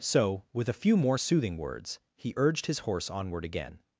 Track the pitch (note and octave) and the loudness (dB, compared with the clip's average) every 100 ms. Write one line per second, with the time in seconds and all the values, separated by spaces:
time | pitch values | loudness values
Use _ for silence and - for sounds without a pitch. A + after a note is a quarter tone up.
0 | - C#3+ G#2 G2 _ A#2+ A#2+ - G3+ A3 | 4 4 4 0 _ -2 -2 0 4 4
1 | C3 C3 - F3 A2 E2 C#2+ A#1 - - | 4 2 2 2 2 -4 -6 -8 -10 -16
2 | _ _ A#2+ - C#3 D#3+ - D3+ - F2+ | _ _ -8 0 0 0 -4 -4 -2 -4
3 | - G2 F#2+ E2+ E2 F2 C2 D#2+ _ | -4 -6 -4 -4 -4 -6 -8 -14 _